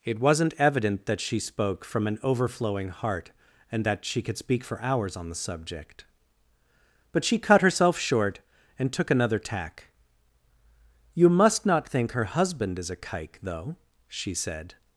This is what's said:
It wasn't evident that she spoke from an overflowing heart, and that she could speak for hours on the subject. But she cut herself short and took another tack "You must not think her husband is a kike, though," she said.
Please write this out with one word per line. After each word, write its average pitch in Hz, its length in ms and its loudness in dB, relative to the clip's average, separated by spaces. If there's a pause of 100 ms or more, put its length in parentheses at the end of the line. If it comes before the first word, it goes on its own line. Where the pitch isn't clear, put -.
It 110 160 -4
wasn't 151 380 4
evident 127 480 2
that 107 140 -2
she - 200 -2
spoke 101 460 -2
from 107 220 -2
an 107 160 -2
overflowing 117 680 -2
heart, 92 420 -6 (400)
and 113 140 -2
that 104 180 0
she - 180 -4
could 104 160 -6
speak 123 260 -2
for - 180 -8
hours 120 340 -2
on 87 140 -8
the 82 60 -8
subject. 82 720 -10 (1040)
But 165 120 0
she - 140 0
cut 208 240 6
herself 180 380 4
short 104 400 0 (400)
and 131 120 0
took - 200 -2
another 120 280 2
tack - 500 -10 (1200)
"You 175 160 8
must 190 360 4
not 170 220 2
think 120 260 0
her 117 160 -2
husband 127 520 -2
is 87 120 -8
a 90 60 -8
kike, - 460 -12
though," 92 340 -8 (320)
she - 260 -8
said. 82 400 -8 (220)